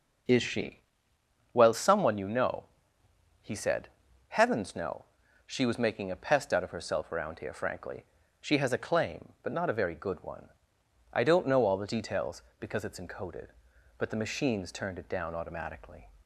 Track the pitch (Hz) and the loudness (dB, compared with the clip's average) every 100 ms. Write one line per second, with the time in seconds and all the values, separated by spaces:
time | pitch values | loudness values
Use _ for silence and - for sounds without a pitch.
0 | _ _ - 123 - 110 - - _ _ | _ _ 4 4 4 -4 -6 -10 _ _
1 | _ _ _ _ _ 120 113 110 - 202 | _ _ _ _ _ 8 8 8 4 6
2 | 143 104 98 117 120 - - _ _ _ | 4 2 -2 0 0 -2 -10 _ _ _
3 | _ _ _ _ - 107 - 58 - _ | _ _ _ _ -10 -4 -2 -2 -4 _
4 | _ _ _ - 240 165 95 95 82 - | _ _ _ 4 4 4 -2 -6 -6 -6
5 | - _ _ _ - - 123 113 117 101 | -14 _ _ _ -12 0 0 2 0 0
6 | 98 90 - 143 - 92 90 87 - 78 | -6 -6 2 2 4 0 0 -8 -4 -4
7 | - 85 78 80 71 - 90 - - 65 | -2 -6 -6 -8 -10 -4 -6 -4 -10 -12
8 | - _ _ _ - 147 135 120 - 170 | -14 _ _ _ 0 0 2 -2 0 0
9 | 113 80 - - - 151 170 110 90 80 | 0 -6 -16 -10 -6 -2 -2 0 -2 -2
10 | 98 90 78 - - _ _ _ _ _ | -6 -6 -8 -14 -16 _ _ _ _ _
11 | _ - 120 175 135 135 107 95 104 117 | _ 0 4 4 4 4 4 0 -2 -4
12 | - 98 65 - - _ 107 110 101 - | -2 -2 -2 -8 -20 _ -6 -6 -6 -10
13 | 87 - 92 - - - _ - - _ | -12 -10 -10 -10 -16 -20 _ -20 -20 _
14 | 117 110 110 - 143 107 90 - 101 90 | -4 -2 -4 0 0 0 -4 -6 -6 -8
15 | - 95 82 82 80 82 80 78 - 85 | -6 -4 -4 -6 -6 -6 -8 -10 -16 -20
16 | - - | -20 -20